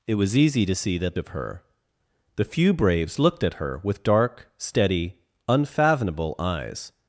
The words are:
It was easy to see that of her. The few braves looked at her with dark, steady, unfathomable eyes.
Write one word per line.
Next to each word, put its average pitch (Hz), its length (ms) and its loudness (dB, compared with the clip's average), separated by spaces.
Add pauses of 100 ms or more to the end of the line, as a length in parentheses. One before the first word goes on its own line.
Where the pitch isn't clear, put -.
It 110 80 0
was 101 200 0
easy 135 300 4
to 92 100 0
see 90 220 -2
that 87 200 -4
of 87 120 -8
her. 60 340 -10 (720)
The 104 100 0
few 180 280 2
braves 87 460 2
looked 151 240 2
at 85 120 -2
her 69 280 -6
with 98 200 -4
dark, 113 540 0
steady, 92 640 -2 (260)
unfathomable 127 920 0
eyes. 76 540 -6 (160)